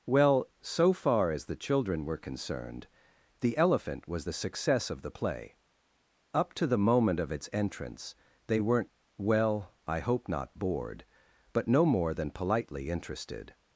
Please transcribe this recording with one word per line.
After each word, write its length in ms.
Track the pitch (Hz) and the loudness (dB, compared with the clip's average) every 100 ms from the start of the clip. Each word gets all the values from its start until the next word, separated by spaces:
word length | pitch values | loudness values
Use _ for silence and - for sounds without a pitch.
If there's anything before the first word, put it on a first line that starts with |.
Well, 420 | - 135 143 135 - _ | 4 4 6 4 0 _
so 320 | - - 175 | -8 2 4
far 380 | 180 147 117 90 | 4 2 4 2
as 140 | 76 | 0
the 100 | - | -4
children 500 | 80 - 139 104 82 | -8 0 0 2 -2
were 120 | 76 80 | -2 -6
concerned, 720 | - 65 - 65 60 60 - _ _ _ _ _ | -6 -10 -6 -6 -6 -12 -16 _ _ _ _ _
the 160 | 120 131 | -2 2
elephant 500 | 180 139 - 71 - | 2 2 0 -8 -6
was 180 | 85 | -4
the 100 | 85 | -4
success 560 | - 95 - - 127 - | -6 -6 -4 0 0 0
of 120 | 71 | -8
the 100 | 69 | -8
play. 480 | - 107 64 53 _ _ _ _ _ _ _ _ | -4 -4 -4 -12 _ _ _ _ _ _ _ _
Up 200 | 147 175 | -4 -4
to 120 | - 156 | -2 0
the 100 | 113 | 4
moment 420 | 104 123 110 82 | 4 6 4 2
of 120 | 76 | -2
its 180 | 76 - | -4 -4
entrance 640 | 107 101 - 64 52 - - _ _ - | -2 -2 -4 -10 -10 -16 -18 _ _ -2
they 140 | 113 | 0
weren't 300 | 107 120 98 _ _ - | 2 2 0 _ _ -6
well, 560 | 101 110 110 107 101 _ - | 0 2 2 0 -6 _ -6
I 120 | 82 | -4
hope 300 | 117 123 - | 0 -2 -2
not 280 | 76 65 - | -4 -6 -4
bored, 480 | 95 78 57 53 - _ _ _ _ | -2 -2 -4 -12 -18 _ _ _ _
but 160 | 117 117 | -4 2
no 180 | 131 | 4
more 280 | 170 107 82 | 6 4 2
than 180 | 80 76 | 0 -4
politely 580 | - 92 113 - 71 69 | -4 0 0 -2 -8 -4
interested. 680 | 85 - 67 - 55 52 _ _ | -4 -6 -12 -10 -12 -14 _ _